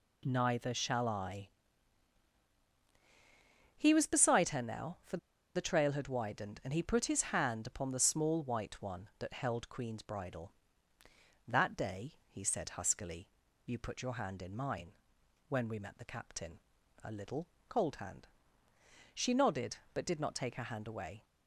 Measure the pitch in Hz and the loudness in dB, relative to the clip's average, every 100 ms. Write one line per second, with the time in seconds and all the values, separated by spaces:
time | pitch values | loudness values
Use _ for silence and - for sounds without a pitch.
0 | _ _ 135 127 123 120 127 117 - 123 | _ _ 0 2 4 2 -2 -2 0 2
1 | 120 104 92 98 95 _ _ _ _ _ | 2 0 -4 -8 -12 _ _ _ _ _
2 | _ _ _ _ _ _ _ _ _ _ | _ _ _ _ _ _ _ _ _ _
3 | _ - - - _ _ - - 302 311 | _ -20 -20 -20 _ _ -20 4 6 8
4 | 294 311 - 233 175 139 117 113 127 175 | 6 6 8 8 6 0 -2 -4 -6 -10
5 | - 180 _ _ _ 180 - 156 147 143 | -8 -8 _ _ _ -4 2 4 4 2
6 | 131 123 107 104 104 107 - 160 170 233 | 0 -2 -2 -4 -8 -8 -2 -2 2 2
7 | - 302 - 190 139 113 110 - 131 127 | 2 0 2 2 2 0 -6 -4 -4 4
8 | - 156 156 160 139 117 101 - 101 90 | 4 4 2 2 2 -2 -2 -6 -8 -8
9 | 107 _ - - 127 120 - - 117 110 | -12 _ -8 -2 -2 -2 -4 -8 -6 -8
10 | - 104 92 82 80 _ _ _ _ _ | -6 -6 -6 -10 -12 _ _ _ _ _
11 | - _ - _ - 127 180 - 113 92 | -20 _ -20 _ 0 2 2 0 -4 -4
12 | 131 - _ - 98 - 80 - 90 - | -10 -14 _ -4 -2 -2 -4 -4 -2 -2
13 | 87 85 95 _ _ _ - 117 - - | -4 -10 -12 _ _ _ -8 -6 -6 -6
14 | 127 120 98 95 90 104 139 98 85 - | -6 -4 -6 -6 -8 -6 -4 -4 -8 -20
15 | _ _ _ _ _ 135 113 110 98 - | _ _ _ _ _ -2 0 -4 -8 -12
16 | - 123 - - 82 82 _ _ _ - | -10 -10 -8 -10 -10 -12 _ _ _ -12
17 | 113 104 98 135 175 _ _ 247 165 - | -8 -8 -4 -6 -6 _ _ 2 2 0
18 | 95 67 - _ _ _ _ _ - - | -10 -12 -20 _ _ _ _ _ -20 -20
19 | - - - 247 262 139 110 - - 143 | -16 -4 2 6 6 4 -4 -6 -6 -4
20 | 147 156 139 - 127 - 117 110 107 110 | -2 -2 -2 -2 -4 -4 -6 -6 -6 -6
21 | 87 107 _ _ | -8 -10 _ _